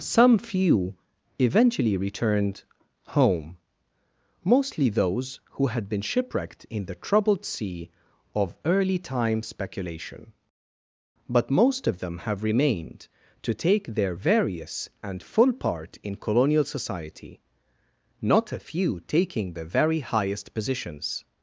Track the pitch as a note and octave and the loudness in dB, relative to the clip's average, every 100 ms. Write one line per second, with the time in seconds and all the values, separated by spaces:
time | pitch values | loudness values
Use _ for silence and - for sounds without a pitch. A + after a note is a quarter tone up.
0 | - - B3 A#3 - F#3 F#3 A2 F2+ - | 2 6 8 6 2 0 4 4 2 -6
1 | _ _ _ - B2 E3 B3 A#3 A#2 F#2+ | _ _ _ 0 2 6 4 4 0 2
2 | G2 - A2 G#2 G2+ G2 _ _ _ _ | -2 -2 0 2 0 -4 _ _ _ _
3 | - D3 B2 F2 D#2 - _ _ _ _ | -4 2 4 2 -4 -16 _ _ _ _
4 | _ _ _ _ E3+ C4 C4 - C3 G#2 | _ _ _ _ 2 2 2 0 0 2
5 | F#2 G#2 C3 - _ - C3+ A2+ G#2 G2+ | 0 0 -6 -12 _ -4 -2 -2 -4 -4
6 | - B3+ B3 G2 E2+ - - A2 F#2 F2+ | -2 -2 -2 -6 -6 -12 -8 -6 -6 -10
7 | - G#3 G3+ G3+ - - G2+ F2 E2+ _ | 0 2 2 -2 -4 -6 -6 -6 -10 _
8 | _ _ _ G#2+ F#2+ F#2 D#3 G3 F#3+ F#3 | _ _ _ -2 -2 -2 -2 0 0 -2
9 | F#3 C3 A2+ A2 - - F#2+ - F2 E2 | -4 -2 0 0 -4 -10 -8 -6 -8 -8
10 | - - F#2+ _ _ _ _ _ _ _ | -10 -14 -18 _ _ _ _ _ _ _
11 | _ _ - B2 - C#3 C4 B3+ - F2+ | _ _ 0 0 2 4 4 2 -4 -4
12 | F2+ E2+ - G2+ G#2+ A2+ C#3+ F#2 D2 - | -6 -6 -4 -2 0 2 2 0 -6 -14
13 | - _ _ _ - A2 E3 G#3 E3 A2 | -20 _ _ _ -6 -2 0 0 0 -2
14 | F#2+ F2+ C3 A3+ C#3 F2 D#2 - - _ | -2 0 2 2 0 -4 -8 -10 -12 _
15 | G2+ F#2 - - C4 B3+ A2+ E2 D#2+ - | -8 -8 -2 4 4 4 -2 -2 -8 -10
16 | G#2 G2 - A2 C#3 D3+ C#3+ C3+ - F#2 | -8 -4 0 2 4 2 0 -4 -6 -6
17 | D#2 - - - _ _ _ _ _ _ | -8 -12 -18 -18 _ _ _ _ _ _
18 | _ _ G#2+ F3 A3+ F#2+ - E3 F3+ F2+ | _ _ 2 2 2 -10 -6 -2 -2 -4
19 | - D3+ F#3 - F#2+ E2 E2 B2 D#3 D#3+ | -2 0 0 -2 -4 -6 -4 0 0 0
20 | B2+ A2+ G2+ G2+ - - G#2+ B2+ - D2 | -2 0 0 -4 -6 -6 -4 -4 -6 -8
21 | - - _ _ | -10 -10 _ _